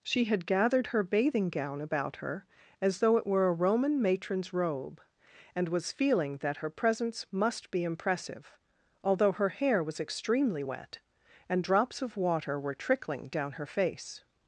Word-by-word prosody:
She 245 -2 +2
had 210 -6 0
gathered 235 +7 +3
her 220 -3 +1
bathing 210 +1 +2
gown 145 -3 -4
about 150 -1 -3
her 195 - -7 0.4
as 190 -1 +1
though 225 +1 +6
it 225 - -3
were 190 -1 +4
a 180 - +3
Roman 230 - +2
matron's 185 -1 0
robe 170 -7 -3 0.6
and 180 -1 0
was 175 -1 -1
feeling 175 - +1
that 145 0 -3
her 155 -1 -5
presence 230 +5 -1
must 215 +4 -1
be 180 -2 -1
impressive 170 +2 -3 0.5
although 195 +1 +4
her 200 +1 +1
hair 245 -6 +2
was 155 0 -7
extremely 220 - 0
wet 135 -2 -8 0.5
and 180 0 +1
drops 200 - +2
of 235 -5 -5
water 160 -6 0
were 140 0 -4
trickling 155 - -1
down 140 0 -4
her 145 - -7
face. - - -3
185 Hz, 165 wpm, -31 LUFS, 160-225 Hz, 0.6 s, though